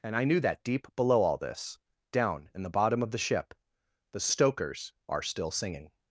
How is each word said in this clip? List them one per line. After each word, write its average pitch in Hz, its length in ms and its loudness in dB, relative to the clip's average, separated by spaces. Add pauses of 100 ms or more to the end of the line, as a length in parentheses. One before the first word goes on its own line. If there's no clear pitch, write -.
And 110 120 -6
I 117 80 2
knew 156 160 4
that 101 240 0
deep 127 320 -2
below 123 260 6
all 80 160 4
this, - 400 -8 (340)
down 92 440 -2
in 95 80 -8
the 92 60 -6
bottom 110 340 2
of 117 80 -2
the 117 60 -4
ship, - 360 -2 (580)
the 101 80 -10
stokers - 720 0 (140)
are 73 140 -2
still 82 300 -4
singing. 78 400 -6 (180)